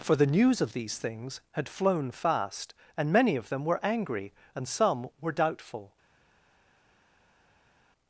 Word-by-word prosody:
For 160 - +4
the 145 0 +6
news 225 - +5
of 110 - 0
these 115 -4 -5
things 120 +4 -7
had 150 -5 -5
flown 185 -9 +1
fast, - - -2 0.2
and 155 +1 0
many 230 -2 +6
of - - -6
them 135 +1 -4
were 170 +1 +1
angry 200 - -2 0.2
and 135 -2 -6
some 135 - +1
were 165 0 -2
doubtful. 135 - -3
150 Hz, 140 wpm, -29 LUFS, 125-190 Hz, 0.2 s, the